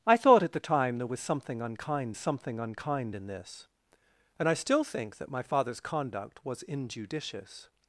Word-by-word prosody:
I 230 +1 +9
thought 240 -4 +10
at 165 - -1
the 160 - -2
time 145 -6 +2
there 125 0 -3
was 125 0 -5
something 130 -4 -3
unkind 120 0 -4
something 130 -6 -3
unkind 115 0 -4
in 100 -1 -10
this; 95 -2 -11 0.7
and 165 0 +3
I - - +6
still 280 - +3
think 110 - -7
that - - -11
my 125 -1 -3
father's 130 -4 0
conduct 130 - -5
was 125 -3 -6
injudicious. 140 - -8
130 Hz, 175 wpm, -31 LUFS, 115-155 Hz, 0.7 s, thought